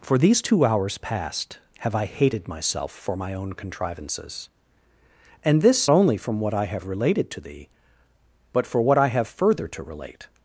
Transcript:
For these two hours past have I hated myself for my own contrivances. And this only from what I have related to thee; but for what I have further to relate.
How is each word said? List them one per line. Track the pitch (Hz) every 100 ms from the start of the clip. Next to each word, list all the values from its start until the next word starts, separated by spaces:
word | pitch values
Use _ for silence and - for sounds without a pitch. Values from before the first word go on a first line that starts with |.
For | - 131
these | 170 233
two | - 202
hours | 123 107 98 -
past | - 107 78 - - - _ _
have | 117
I | 107
hated | 107 - 139 110 -
myself | 80 - 73 71
for | - -
my | 92 95
own | 95 95
contrivances. | 92 95 - 90 82 73 - 76 - - _ _ _ _ _ _ _ _ _
And | - 156
this | 208 262 -
only | 160 196 104
from | - 107
what | 107
I | 104 101
have | 101 92
related | 95 127 202 -
to | -
thee; | 76 73 69 _ _ _ _ _ _ _ _
but | 127 -
for | 123
what | 120 139
I | 135
have | 123 110
further | - 196 220 -
to | -
relate. | 76 76 65 - - _